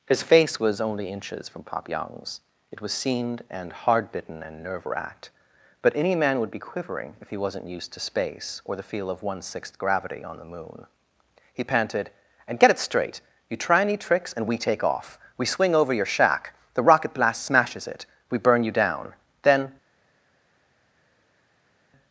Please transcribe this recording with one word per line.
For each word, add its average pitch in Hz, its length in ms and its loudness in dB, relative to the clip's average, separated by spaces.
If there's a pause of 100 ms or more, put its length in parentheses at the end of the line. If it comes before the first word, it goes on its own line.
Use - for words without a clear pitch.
His 131 160 2
face 160 360 6
was 107 220 2
only 104 280 -2
inches 95 380 -10
from - 160 -16
Pop - 240 -6
Young's. - 540 -8 (300)
It - 100 -12
was 104 120 -6
seamed 120 560 -2
and 90 220 -8
hard 113 400 0
bitten 82 320 -8
and 80 200 -14
nerve 90 220 -8
racked. - 440 -8 (520)
But 120 140 6
any 175 200 2
man 139 240 2
would 110 120 -2
be 107 80 -10
quivering 76 640 -10
if - 80 -20
he 107 80 -8
wasn't 98 280 -4
used 87 280 -10
to - 60 -16
space - 640 -6
or 101 100 -6
the 95 80 -10
feel 98 260 -6
of 90 140 -6
one 98 180 -4
sixth - 360 -12
gravity 98 460 -2
on 82 160 -12
the 82 60 -16
Moon. 85 400 -14 (680)
He 123 120 -6
panted: 110 460 0 (360)
"And 117 120 -6
get 247 120 8
it - 80 0
straight! - 400 -2 (300)
You 113 80 -4
try 175 240 4
any 208 160 0
tricks 180 340 0
and - 160 -2
we 117 100 0
take - 280 0
off! - 340 -2 (180)
We 123 80 0
swing 180 300 2
over 147 180 4
your 104 120 2
shack! - 480 2 (220)
The 127 60 2
rocket 156 320 6
blast 120 320 0
smashes 120 440 2
it! - 180 -10 (240)
We 127 80 -2
burn 120 280 6
you 110 60 0
down! 95 440 0 (260)
Then 135 300 4 (2500)